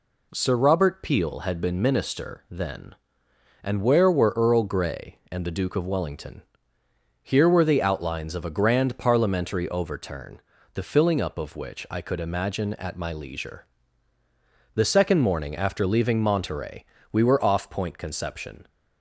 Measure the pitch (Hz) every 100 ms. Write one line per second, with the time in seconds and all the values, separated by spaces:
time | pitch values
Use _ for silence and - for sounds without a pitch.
0 | _ _ _ - - 120 139 165 185 185
1 | - 127 80 - 92 87 90 90 123 123
2 | - - - - _ 87 82 - 50 -
3 | _ _ _ _ _ _ - 104 107 151
4 | 185 160 110 113 117 117 101 95 85 -
5 | - _ _ 90 87 85 92 98 90 95
6 | 80 71 - - _ _ _ _ _ _
7 | _ _ - 131 170 175 156 143 98 95
8 | 85 82 78 82 80 80 107 123 135 -
9 | 123 120 110 92 87 92 87 90 78 73
10 | - 69 52 - _ _ _ - - 147
11 | 170 156 85 - 76 76 67 - - 90
12 | - 85 82 90 95 101 104 - 92 87
13 | 82 78 69 65 - - _ _ _ _
14 | _ _ _ _ _ _ _ - 107 196
15 | 196 185 113 85 73 73 95 - 95 113
16 | 117 113 107 101 92 90 55 - _ _
17 | _ 110 117 135 104 98 - - 90 -
18 | 78 - 76 - - 52 - _ _ _